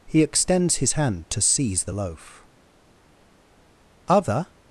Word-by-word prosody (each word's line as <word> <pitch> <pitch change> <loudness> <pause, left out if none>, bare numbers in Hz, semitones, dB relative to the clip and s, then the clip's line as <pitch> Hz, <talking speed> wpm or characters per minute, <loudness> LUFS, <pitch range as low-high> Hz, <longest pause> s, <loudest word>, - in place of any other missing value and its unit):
He 155 0 +3
extends 175 +4 +2
his 135 - +1
hand 110 - -4
to 110 - -4
seize 100 - +3
the 90 - -10
loaf. 90 -8 -11 1.6
Other - - +1
120 Hz, 115 wpm, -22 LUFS, -, 1.6 s, He